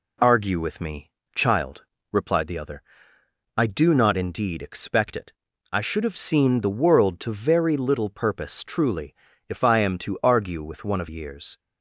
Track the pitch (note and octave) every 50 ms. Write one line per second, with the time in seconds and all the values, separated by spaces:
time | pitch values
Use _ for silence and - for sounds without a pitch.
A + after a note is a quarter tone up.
0 | _ _ _ _ B2 B2 A#2+ A2+ G#2 G2+ F#2 E2 D#2+ D#2+ - - E2+ D#2 D2+ D2
1 | - _ _ _ _ _ _ - - B2 A2 F2 C#2+ C2+ - - _ _ _ _
2 | _ _ - G2+ - - F#2+ E2 D#2+ D#2 F2 D#2+ D2+ - D2 C#2+ _ _ _ _
3 | _ _ _ _ _ _ _ _ _ _ _ - A#2 A2 F#2+ - D#3 E3+ D#3+ C3
4 | A#2 G#2+ G2 F#2 F2+ F2+ E2+ - G#2+ F#2+ E2 D2+ D2 - - - - - - A2+
5 | G#2+ - - - - - _ _ _ _ _ _ _ _ - G2+ A2 - - G#3+
6 | G#3+ A3+ F#3 - - - D#3+ D3 C#3 C3 B2+ A#2+ G2+ G2+ G2 A2 D3 F3 E3 C3
7 | G#2 F#2+ F2 - - A#2 G#2+ G2+ A2+ D3 E3 E3+ E3 E3 D3+ C3+ B2+ B2+ C#3 B2
8 | G#2+ G2+ _ - - G#2+ G2+ - D#2 - - - - - - - - B2+ F#2 D#2+
9 | D2 C#2 _ _ _ _ _ _ _ _ - - C3 A#2+ A2+ A2+ G#2 G2 F#2 F2
10 | - G#2 G2 - - B2+ B2 A#2 G#2 F#2 E2+ D#2 D2+ D#2 D#2 - - G2+ G2+ F#2+
11 | F2 E2+ D#2+ E2 D2+ C#2+ C#2 C#2+ - - - _ _ _ _ _